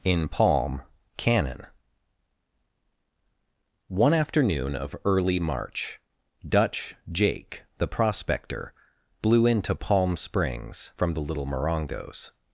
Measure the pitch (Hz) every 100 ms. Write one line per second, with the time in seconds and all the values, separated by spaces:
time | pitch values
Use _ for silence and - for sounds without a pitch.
0 | 92 87 78 - 107 71 64 67 - _
1 | _ - - 117 69 60 - _ _ _
2 | _ _ _ _ _ _ _ _ _ _
3 | _ _ _ _ _ _ _ _ _ 95
4 | 127 165 151 156 123 76 67 71 71 -
5 | 101 95 92 90 82 64 52 - - -
6 | _ _ _ _ 80 101 110 - - -
7 | - 85 101 64 - - _ _ 85 -
8 | 110 - - 71 - 53 50 _ _ _
9 | _ _ 110 117 117 113 - 90 - 101
10 | 92 90 - 101 76 58 55 - - -
11 | 85 78 73 73 69 67 76 80 76 55
12 | 50 - - _ _